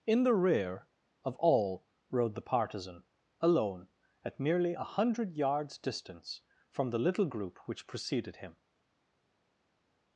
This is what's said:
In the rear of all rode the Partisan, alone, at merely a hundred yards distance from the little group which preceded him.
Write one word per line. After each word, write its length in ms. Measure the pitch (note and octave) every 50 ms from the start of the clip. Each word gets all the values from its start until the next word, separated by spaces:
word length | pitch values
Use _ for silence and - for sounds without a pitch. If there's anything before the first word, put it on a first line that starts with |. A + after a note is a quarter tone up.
| _
In 160 | - A3 B3 B3+
the 100 | B3+ A#3
rear 540 | F#3+ F3+ F#3 D#3 A2 F#2+ F2+ F#2 G2 - _ _ _ _ _ _ _ _
of 140 | C3 -
all 480 | - - E3+ C#3+ A#2 G#2 F#2+ F#2+ F#2 _ _ _ _ _ _
rode 240 | - B2 A#2+ A2+ G#2
the 80 | G#2+
Partisan, 600 | - - C3 A#2+ A2 - - G2+ F2+ F#2+ F2 F2 _ _ _ _ _ _ _ _
alone, 480 | - E3+ F3 C#3 A2 G2+ F#2+ F2+ F2+ _ _ _ _ _ _ _ _
at 140 | - - -
merely 340 | C3+ D3 E3+ F3+ F3 F3
a 120 | E3+ - A#2+
hundred 520 | - - - A3 B3 A3 A#3+ A#3 F#3 D#3+
yards 400 | D3 C#3+ C3+ C#3+ D3 D3+ C#3 - -
distance 640 | - C3+ A#2 - - - F2 E2+ - - - - _ _ _ _ _ _
from 200 | _ - C3+ B2+
the 80 | A#2 A2+
little 280 | B2 F3 F#3 - G3
group 340 | D3 B2 G#2+ G2+ F2+ - - -
which 200 | - A#2 - -
preceded 520 | - - A#2 - - D3 B2 G#2 F#2 - -
him. 180 | - F2 E2 _ _ _ _ _ _ _ _ _ _ _ _ _ _ _ _ _ _ _ _ _ _ _ _ _ _ _ _ _ _ _ _